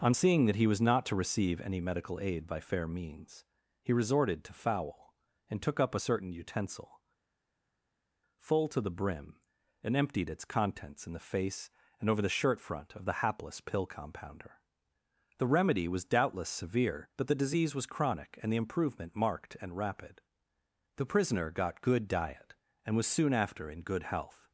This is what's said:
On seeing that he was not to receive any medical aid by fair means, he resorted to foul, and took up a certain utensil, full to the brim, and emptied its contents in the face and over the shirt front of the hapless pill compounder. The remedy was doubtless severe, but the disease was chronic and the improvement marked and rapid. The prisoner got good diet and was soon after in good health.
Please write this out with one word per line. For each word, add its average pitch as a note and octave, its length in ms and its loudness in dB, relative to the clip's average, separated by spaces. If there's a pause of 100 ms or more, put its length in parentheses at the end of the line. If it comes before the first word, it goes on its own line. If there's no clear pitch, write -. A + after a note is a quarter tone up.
On B2 140 6
seeing E3 340 6
that G2+ 100 4
he A2 120 6
was G#2 120 4
not A#2+ 260 6
to G#2+ 100 0
receive F2+ 440 2
any F#2+ 200 -4
medical F2 400 -2
aid F2 260 -2
by D#2+ 140 -4
fair F2 260 -2
means, D#2+ 580 -8 (380)
he - 100 0
resorted A#2 520 2
to - 80 -16
foul, - 640 -4 (340)
and G#2 100 -4
took - 200 -2
up C3 120 2
a G2+ 80 -2
certain F#2+ 360 -2
utensil, - 680 -8 (1400)
full D#3 300 2
to C3 120 0
the F#2 160 -4
brim, D#2+ 420 -4 (440)
and A#2 120 0
emptied C#3 360 0
its - 140 -10
contents F#2+ 600 -2
in E2+ 80 -8
the - 140 -10
face F#2+ 420 -4 (320)
and G#2 80 2
over G#2+ 140 2
the G2 140 0
shirt B2+ 220 2
front - 360 -10
of F2+ 100 -12
the F#2 200 -2
hapless F#2 360 -4
pill G2 240 -2
compounder. - 760 -14 (760)
The B2+ 100 0
remedy C3+ 400 4
was F2+ 180 -2
doubtless A#2 440 2
severe, F2+ 680 -2
but C3+ 100 -2
the D3 80 2
disease C#3+ 400 0
was - 180 -6
chronic A#2+ 480 -2
and A2 100 -2
the A2+ 60 2
improvement A2+ 580 -2
marked G#2 460 -2
and F2+ 160 -8
rapid. G2 460 -6 (720)
The C3+ 80 -2
prisoner A#2+ 460 2
got F2 320 -2
good A#2+ 260 2
diet E2 460 -4 (320)
and A2 100 2
was A2+ 100 2
soon D3 280 2
after G2+ 340 -2
in D#2+ 120 -10
good F#2 240 -2
health. - 360 -4 (120)